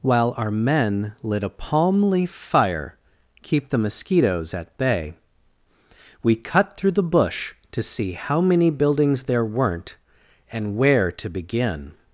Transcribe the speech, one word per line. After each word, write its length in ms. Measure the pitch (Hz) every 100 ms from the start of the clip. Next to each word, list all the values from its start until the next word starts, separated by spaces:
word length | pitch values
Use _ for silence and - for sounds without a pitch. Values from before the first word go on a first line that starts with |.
While 340 | 131 120 120 120
our 140 | 110
men 600 | 107 120 156 110 101 104 -
lit 220 | 113 104
a 60 | 98
palm 600 | - - 151 175 196 202
leaf 200 | 185 180
fire 680 | - - 151 104 82 69 _ _ _ _ _
keep 280 | - 147 139
the 80 | 123
mosquitoes 760 | 107 - - 180 113 90 80
at 240 | 90 82 -
bay, 360 | 131 98 78 87 _ _ _ _ _ _ _ - - _
we 120 | 117
cut 420 | 113 - 185 202 -
through 140 | 190
the 120 | 180
bush 500 | 175 165 95 - - - _
to 120 | -
see 300 | 107 - 98
how 280 | 87 - 151
many 280 | 185 175 170
buildings 540 | 139 147 143 143 135
there 220 | - 120
weren't 500 | 113 110 120 85 - - _ _ _ _ _
and 240 | 113 104
where 360 | 104 135 135 92
to 180 | - 101
begin. 640 | 87 85 117 120 76 71 - _